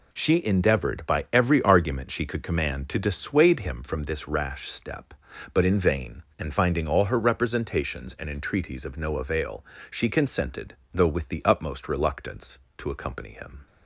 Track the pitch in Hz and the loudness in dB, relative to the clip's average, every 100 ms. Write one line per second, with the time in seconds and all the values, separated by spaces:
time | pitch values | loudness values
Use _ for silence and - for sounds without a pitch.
0 | _ - - 165 107 95 101 110 73 52 | _ -2 2 2 4 4 6 4 2 -4
1 | - 76 - 120 120 147 - 92 78 67 | 0 -2 2 2 4 4 8 6 6 -4
2 | - - 73 - - 82 76 69 69 - | -4 -4 -4 -4 -2 0 0 -2 -4 -2
3 | 101 - - 143 175 151 92 60 60 78 | 0 -2 0 6 6 4 -2 -6 -6 -4
4 | 73 76 - 76 69 67 - - - - | -2 -4 -2 -2 -2 -6 -4 -6 -6 -12
5 | - - _ - - - 90 101 90 69 | -14 -20 _ -18 -2 2 2 4 2 2
6 | 58 60 - - 78 101 90 85 78 82 | -6 -14 -20 -10 -4 2 2 2 2 2
7 | 101 120 117 110 117 117 113 80 67 - | 2 2 0 0 0 0 0 -2 -2 -6
8 | 64 - 76 71 - 101 82 64 71 71 | -10 -10 -8 -6 -2 -2 -2 -8 -8 -6
9 | 78 73 67 80 69 52 - - - - | -4 -4 -2 -2 -2 -8 -16 -20 -10 -2
10 | 117 160 143 - 67 57 55 - _ - | 0 2 2 0 -2 -6 -12 -18 _ 2
11 | 85 80 - 78 98 90 78 67 - 69 | 4 2 -4 -2 2 2 0 -8 -4 0
12 | 73 - - 50 - - _ - 73 67 | 0 -2 -12 -10 -12 -12 _ -10 -8 -6
13 | - - 53 - - 69 71 _ | -8 -8 -14 -14 -16 -16 -20 _